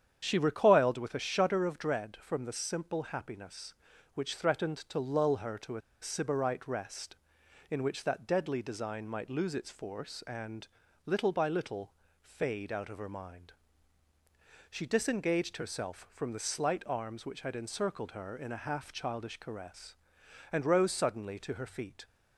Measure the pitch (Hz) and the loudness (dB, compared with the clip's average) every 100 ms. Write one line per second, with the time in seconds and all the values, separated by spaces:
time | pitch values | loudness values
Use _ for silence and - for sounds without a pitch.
0 | _ _ - 190 151 - 220 180 127 127 | _ _ 0 4 4 8 10 12 10 2
1 | 120 139 - - 185 190 180 147 151 123 | -4 -4 -2 2 4 4 0 0 0 0
2 | 107 - - 151 120 - - 170 165 165 | -2 -14 -4 -2 -2 -6 -4 -4 -2 -4
3 | 147 135 117 101 95 - - _ _ - | -2 -8 -8 -12 -12 -12 -16 _ _ -20
4 | _ - 135 - 170 147 165 156 - 160 | _ -6 -6 2 4 4 0 -2 -4 -2
5 | 127 147 151 131 113 107 - 113 - _ | 2 4 6 4 0 -6 -6 -8 -8 _
6 | - - 151 139 131 127 - 120 98 - | -8 -4 0 2 2 0 -4 -4 -4 -12
7 | - - _ _ _ - - 143 131 - | -12 -16 _ _ _ -20 -6 -2 0 0
8 | - - 110 180 160 131 117 104 110 107 | -2 -2 2 2 2 -2 -2 -4 -4 -4
9 | 110 110 - 131 185 143 - - 104 101 | -4 -4 -2 -2 0 -2 -6 -10 -8 -8
10 | - - - 117 110 110 - _ _ _ | -8 -10 -8 -8 -6 -10 -12 _ _ _
11 | - 202 202 175 156 170 - 104 98 _ | -4 2 2 4 2 2 -2 -6 -6 _
12 | _ _ - - 143 104 98 107 101 101 | _ _ -20 -2 -2 -2 -4 -4 -4 -8
13 | 101 98 92 87 87 - _ _ _ _ | -8 -8 -10 -14 -20 -20 _ _ _ _
14 | _ _ _ _ _ - - - 160 226 | _ _ _ _ _ -20 -14 -8 2 2
15 | 247 226 170 170 170 - 107 - 98 - | 2 2 4 2 0 -6 -6 -4 -6 -8
16 | - - 131 110 - - 151 175 - 123 | -20 -6 -4 -2 -4 0 0 0 -2 -4
17 | 110 113 135 - 139 123 113 - 104 - | -4 -8 -10 -8 -6 -6 -8 -2 -2 -2
18 | 104 107 95 123 123 113 147 147 - - | -8 -6 -8 -8 -6 -6 -4 -4 -6 -6
19 | 131 117 113 - - 107 90 - - - | -4 -4 -6 -10 -10 -10 -10 -14 -20 -20
20 | _ _ - - - 160 135 180 185 - | _ _ -20 -20 -4 -2 6 6 6 4
21 | 135 110 101 101 - 117 127 - 104 - | 0 0 -6 -6 -6 -6 -6 -6 -10 -10
22 | - _ _ | -20 _ _